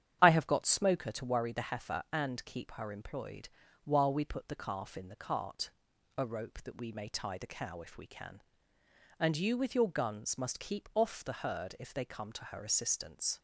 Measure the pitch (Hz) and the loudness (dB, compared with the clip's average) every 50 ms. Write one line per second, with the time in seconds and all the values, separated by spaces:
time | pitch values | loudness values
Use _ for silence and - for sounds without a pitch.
0 | _ _ _ _ 180 175 160 165 - - 147 - - - - - 202 196 185 175 | _ _ _ _ 10 10 10 8 4 4 2 2 4 2 2 4 6 4 4 4
1 | - 117 - - 131 123 123 120 117 117 117 127 120 - 131 117 - - 87 85 | 0 -6 -6 -4 0 2 2 2 2 2 -2 -4 -4 -2 -6 -6 -4 -4 -4 -4
2 | - _ - 156 143 135 123 120 - - - 127 - - - - 113 107 104 101 | -2 _ -2 -2 -2 -2 -4 -6 -10 -8 -8 -8 -8 -8 -8 -8 -6 -6 -6 -8
3 | 107 - - 135 110 104 104 104 - - _ - - _ _ _ _ 147 143 143 | -10 -8 -8 -6 -8 -8 -10 -12 -14 -18 _ -20 -20 _ _ _ _ 4 6 6
4 | 139 139 139 151 147 _ - 147 - - 147 - - - 98 95 98 - - - | 6 6 4 2 0 _ -4 -8 -6 -8 -10 -8 -4 -4 -4 -4 -6 -8 -10 -10
5 | 92 92 104 _ - - 156 117 - 98 - - - - _ _ _ _ _ _ | -10 -10 -14 _ -4 -2 -2 -2 -2 -6 -8 -8 -10 -10 _ _ _ _ _ _
6 | _ _ _ - 135 113 113 107 113 - _ - - 127 - - 120 117 107 110 | _ _ _ -4 -2 -2 -2 -4 -6 -6 _ -10 -10 -10 -8 -6 -8 -6 -6 -6
7 | 104 104 - - - 104 92 95 123 - - - 139 92 87 85 82 - - - | -8 -6 -6 -6 -4 -4 -6 -6 -8 -10 -6 -8 -6 -6 -6 -10 -10 -12 -12 -14
8 | - - - - - - 95 101 - _ _ _ _ _ _ _ _ _ _ _ | -14 -14 -14 -14 -12 -14 -14 -16 -20 _ _ _ _ _ _ _ _ _ _ _
9 | - - - _ 165 160 156 147 180 220 240 240 269 247 - 247 233 190 - - | -20 -20 -4 _ 2 2 2 2 2 2 2 2 0 2 4 4 4 4 4 0
10 | 127 110 107 104 117 - - - 131 123 - - - - 139 - _ - - 214 | 0 0 -2 -4 -6 -6 -4 -4 -4 -4 -6 -8 -6 -4 -6 -6 _ -2 4 4
11 | 226 - - - - - 120 - - 131 95 82 87 95 - - 123 - - 139 | 4 4 2 -8 -8 -8 -6 -4 -2 -2 -2 -2 -4 -6 -8 -10 -12 -8 -6 -6
12 | 127 _ - - 107 104 113 - - - - - 107 113 - - 120 - - - | -6 _ -6 -8 -8 -8 -10 -12 -12 -10 -10 -8 -4 -2 -2 -2 0 -2 -2 -2
13 | - 82 73 - - - - - | -4 -14 -10 -6 -4 -4 -4 -2